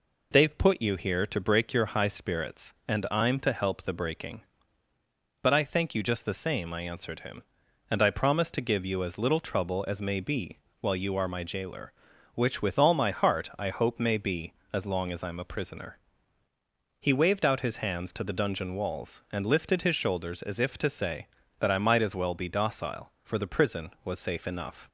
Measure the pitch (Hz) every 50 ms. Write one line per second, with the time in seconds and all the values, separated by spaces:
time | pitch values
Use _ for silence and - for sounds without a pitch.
0 | _ _ _ _ _ _ - 135 156 151 - - - 196 190 - 117 104 98 87
1 | - 95 90 90 101 - - 104 92 - 104 110 117 - - 120 110 104 - 110
2 | 104 101 - - - 107 87 82 78 57 - - - - - _ _ - 110 107
3 | 95 - - 107 110 120 131 131 - 139 120 - 104 98 92 - - - 87 87
4 | 87 82 82 _ - 85 - 107 - _ _ _ _ _ _ _ _ _ _ _
5 | _ _ _ _ _ _ _ _ - 127 139 151 147 - - 170 170 160 - 110
6 | 98 120 120 - - 110 95 - - 165 151 107 85 85 85 85 85 87 85 85
7 | - - 80 - - - - - - _ _ _ _ _ _ _ _ _ 113 101
8 | 107 101 101 - - 139 147 160 165 - - - 123 - 107 98 92 95 95 92
9 | 90 87 85 - 110 131 156 160 - - - 101 90 87 92 95 - - 101 95
10 | 104 98 101 98 92 - 151 127 90 - - _ _ _ _ _ - 104 95 92
11 | 95 98 95 95 95 92 90 90 87 85 - 95 95 90 - 50 52 - _ _
12 | _ - - - _ _ _ - 120 127 - - - 98 - - 143 165 175 151
13 | 120 104 92 - - 180 95 80 - - - - 101 95 - - 117 117 - -
14 | 117 117 110 104 101 101 92 85 80 - _ _ _ _ - 98 90 98 98 92
15 | 92 90 87 82 - 87 82 87 87 _ - - 92 - - 82 - - - _
16 | _ _ _ _ _ _ _ _ _ _ _ _ _ _ _ _ _ _ _ _
17 | - 147 135 131 156 180 202 190 - 143 135 - - 120 107 - - 101 90 87
18 | 90 - - - 107 92 95 92 104 101 95 - 98 90 90 98 104 90 80 73
19 | - - - - _ _ - 104 98 107 135 160 - - 190 175 - 180 160 -
20 | - 110 92 87 87 85 87 - - - 98 - 123 135 - - - 143 - -
21 | 101 87 78 - - _ _ _ _ _ _ _ - 98 98 95 104 113 117 117
22 | 110 101 104 95 90 90 87 85 90 87 87 104 107 110 - - 85 73 - -
23 | - - _ _ _ - - 104 98 92 - - 156 123 - 85 82 85 - _
24 | _ 95 90 - - 95 87 82 - 98 90 90 78 65 - - - -